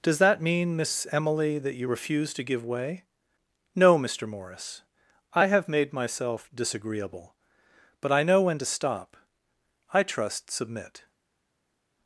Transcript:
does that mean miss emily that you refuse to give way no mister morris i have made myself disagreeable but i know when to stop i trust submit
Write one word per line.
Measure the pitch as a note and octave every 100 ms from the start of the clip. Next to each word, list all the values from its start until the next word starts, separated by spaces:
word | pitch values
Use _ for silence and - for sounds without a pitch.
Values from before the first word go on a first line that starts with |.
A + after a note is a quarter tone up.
does | E3+ D3+
that | F#3+ G#3
mean | E3 F3 F3
miss | E3 D#3 - -
emily | D3+ D#3 D#3 D3+ D3+
that | C#3
you | B2 B2
refuse | A#2 - D3+ D3+
to | -
give | B2+ B2
way | A#2 A#2+ C3 F3+ _ _ _ _ _ _ _
no | - F#3 E3
mister | B2 - A2
morris | G#2 F#2 F#2 - - _ _ _ _ _
i | E3+ F#3+
have | G3+ E3+
made | D3+ C#3
myself | C#3 A#2+ - B2 A2+ -
disagreeable | A#2+ A#2+ G#2+ A2 G#2+ G2 F#2 - _ _ _ _ _ _ _
but | C#3
i | C#3+
know | D#3+ F#3+
when | F#3 D3+
to | C3
stop | - C#3+ G#2 F#2 - _ _ _ _ _ _ _
i | F#3
trust | F#3+ - G#2 - -
submit | - A2+ A2+ F#2 - _ _ _ _ _ _ _ _ _ _